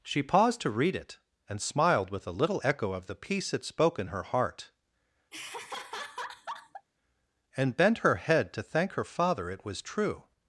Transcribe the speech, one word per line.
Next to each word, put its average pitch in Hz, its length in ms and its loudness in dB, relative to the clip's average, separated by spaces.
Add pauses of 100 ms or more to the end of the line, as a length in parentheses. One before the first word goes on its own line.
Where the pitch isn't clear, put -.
She - 200 -2
paused 214 380 4
to 151 80 0
read 127 260 2
it - 240 -10 (280)
and 101 140 -6
smiled 139 480 4
with 98 160 -6
a 87 120 -6
little 156 280 0
echo 120 300 0
of 92 140 -6
the 98 80 -8
peace - 380 -4
it - 120 -4
spoke 160 340 2
in 92 100 -4
her 92 160 -4
heart, - 460 -2 (2750)
and 131 200 0
bent 214 220 6
her 135 180 4
head 151 380 2
to - 80 -6
thank 180 300 0
her 117 120 -2
Father 147 440 0
it 95 160 -8
was 101 160 -6
true. - 440 -4 (240)